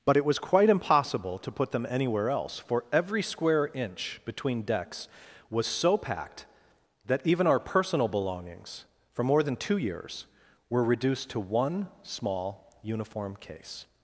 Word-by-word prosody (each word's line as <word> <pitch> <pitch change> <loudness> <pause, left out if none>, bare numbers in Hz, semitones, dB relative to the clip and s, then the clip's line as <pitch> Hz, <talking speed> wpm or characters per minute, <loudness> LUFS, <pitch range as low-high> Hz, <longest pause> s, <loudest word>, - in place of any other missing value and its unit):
But 140 0 +6
it 145 - +4
was 145 -1 +3
quite 195 +4 +6
impossible 145 - +3
to - - -8
put 135 - -2
them 125 -2 -2
anywhere 125 -5 0
else, - - -3
for 120 0 -2
every 200 +6 +2
square 160 -5 +2
inch 120 -11 -6
between 120 -5 -3
decks - - -4 0.4
was 115 0 0
so 175 - +4
packed - - -6 0.6
that 130 +1 +1
even 175 +2 +3
our - - +6
personal 185 - +2
belongings 95 -5 -6 0.3
for 120 - -2
more 145 +4 +5
than 135 -4 -3
two 205 -1 0
years 90 - -6 0.4
were 120 0 +2
reduced 130 +3 +1
to 115 - -4
one 135 - -1
small 95 - -6
uniform 110 -2 -6
case. - - -13
125 Hz, 155 wpm, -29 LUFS, 110-160 Hz, 0.6 s, But